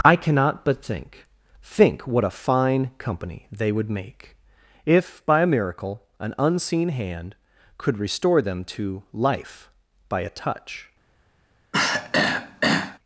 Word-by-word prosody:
I 160 +4 +11
cannot 150 -4 +2
but 135 -1 +1
think - - -9 0.4
think - - +4
what 120 -1 +2
a 100 - +1
fine 130 +4 +1
company 90 -8 -8
they 105 +1 -1
would 110 +1 -2
make 95 -3 -9 0.5
if 175 +3 +3
by 155 +1 +6
a 175 -1 +4
miracle 100 -3 -2 0.2
an 110 +1 -6
Unseen 170 +3 +1
Hand 95 - -6 0.4
could - - -2
restore 165 - +2
them 90 -3 -5
to 100 -2 -6
life 135 +5 -2 0.4
by - - -2
a - - -6
touch. - - -8
120 Hz, 125 wpm, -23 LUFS, 100-150 Hz, 0.5 s, I